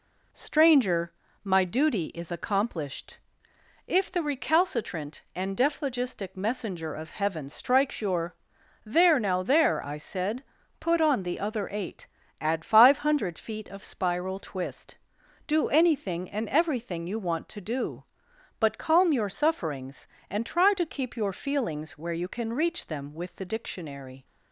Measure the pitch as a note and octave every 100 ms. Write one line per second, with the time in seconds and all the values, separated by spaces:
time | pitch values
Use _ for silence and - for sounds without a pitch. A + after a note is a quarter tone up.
0 | _ _ _ - - D4+ E4 D4 G#3+ E3+
1 | E3+ _ _ _ G3 F#3+ F#3 A3 D4+ A#3
2 | D#3 - E3+ F3 - G3 A3+ E3+ D3 -
3 | - - _ _ _ _ _ _ - F4
4 | F#4+ F4+ D4 C4 - D#4+ F#4 A#3+ - E3+
5 | D3 - _ - F#3+ F#3+ C#4 - C#4 A#3+
6 | B3 - F#3+ - G3+ B3+ G#3+ F3 D#3+ A#2+
7 | D#3 - G3+ E3+ C#3 - - C4 C#4+ -
8 | G#3 F3 E3+ _ _ _ _ _ G#3+ C#4
9 | F4+ C#4 G#3 F#3 F#3 D4+ B3+ D#3 - D3+
10 | - F#3 F#3 B3 - _ _ _ E4+ E4
11 | D#4 A#3 F3+ F3 G#3 G#3+ F#3+ G#3 F3 -
12 | - _ _ _ D#3 E3 - A3 B3+ C4
13 | D4 D4+ F#3+ E3+ - A3 - G3 - -
14 | F3+ F3+ F3+ G3 - F#3+ D#3+ - - -
15 | _ _ _ _ - D#4 C4 D#4 E4+ D4
16 | - E3+ F3+ G#3 A3+ C#4+ E4+ B3+ - E3+
17 | E3+ G#3+ F#3 E3 - G#3 F#3 C4 G3 B2+
18 | _ _ _ _ _ _ A3 - - D#4+
19 | F#4 C4+ G3+ - D4+ D#4+ D#3+ C#3 C3 -
20 | - - _ G#3+ A#3 E4+ F#4+ G4 E4 -
21 | B3+ - G3+ - C#4 C#4+ G#3 D3+ D#3 -
22 | E3 E3+ F3 - A3 A#3+ E4+ - - D3
23 | C#3+ D3+ F3+ - F3+ A3 - - D#3 C#3
24 | C3 C3 _ _ _